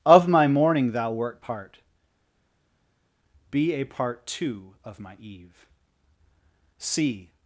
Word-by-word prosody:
Of 175 +3 +10
my 160 -4 +6
morning 140 -3 +3
thou 115 -1 -3
wert 120 +1 -6
part; 105 -6 -11 1.7
Be 150 +4 0
a 135 -2 -4
part 120 -3 -7
too 95 -3 -8
of 110 -2 -18
my 100 -2 -18
eve. 90 -5 -21 1.1
See 115 - -3
120 Hz, 115 wpm, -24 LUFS, 100-145 Hz, 1.7 s, Of